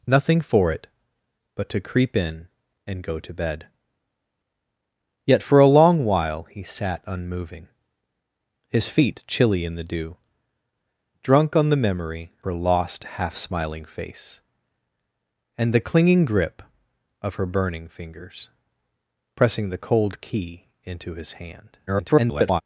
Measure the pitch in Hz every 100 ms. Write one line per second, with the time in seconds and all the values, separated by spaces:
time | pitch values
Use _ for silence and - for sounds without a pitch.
0 | - 135 - 165 - 110 87 76 - _
1 | _ _ _ _ _ - 101 104 - 127
2 | 131 110 82 80 85 _ _ _ - 92
3 | 85 80 - 85 82 78 - _ _ _
4 | _ _ _ _ _ _ _ _ _ _
5 | _ _ - 127 - 143 139 143 165 170
6 | 113 92 80 78 85 104 92 - 98 85
7 | - 92 87 90 85 85 87 _ _ _
8 | _ _ _ _ _ _ _ 117 - -
9 | 120 - - - 120 92 85 85 82 87
10 | 80 85 _ _ _ _ _ _ _ _
11 | _ _ - 135 156 160 151 143 110 90
12 | 80 80 82 _ 95 87 90 90 85 -
13 | - - 87 - - 87 80 78 78 -
14 | 85 - - - _ _ _ _ _ _
15 | _ _ _ _ _ - 117 117 - 165
16 | 175 180 143 104 80 - - _ _ _
17 | _ _ 104 - 92 95 92 82 82 -
18 | 82 82 87 - - _ _ _ _ _
19 | _ _ _ - 120 - 101 90 - 117
20 | 104 - - 107 85 82 _ _ - 87
21 | - 85 80 - 85 - - _ - 98
22 | - 156 117 78 101 87